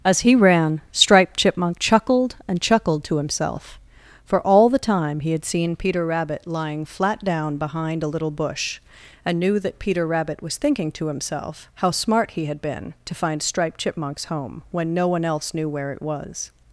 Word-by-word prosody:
As 190 0 +4
he 240 +1 +7
ran 170 -9 +5
Striped 190 -4 +7
Chipmunk 175 -3 +2
chuckled 250 +3 +3
and 180 -3 -2
chuckled 175 -10 +2
to 160 - -1
himself, 145 0 -4 0.4
for 190 -2 0
all 200 +4 +7
the 275 +2 +2
time 160 - -1
he 160 +2 -2
had 160 -1 -3
seen 170 -1 -1
Peter 180 -1 -1
Rabbit 165 -1 -3
lying 155 -2 -5
flat 195 +6 -2
down 155 -5 -2
behind 160 +2 -4
a 155 - -2
little 160 0 -4
bush 150 -1 -4 0.5
and 170 0 -1
knew 200 +3 +2
that 195 -3 -6
Peter 175 -5 -1
Rabbit 160 -2 -3
was 165 -4 -5
thinking 260 - -1
to 160 - -6
himself 150 +1 -7
how 185 -1 +1
smart 225 +5 +1
he 165 - -5
had 150 0 -7
been 150 0 -7
to 175 - -8
find 155 -4 -3
Striped 170 -3 -1
Chipmunk's 145 -3 -5
home 155 -1 -8
when 165 -1 -3
no 180 0 +1
one 175 -2 -1
else 155 -2 -3
knew 155 -1 -3
where 140 -2 -5
it 135 - -11
was. 150 -2 -7
165 Hz, 190 wpm, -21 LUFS, 155-185 Hz, 0.5 s, he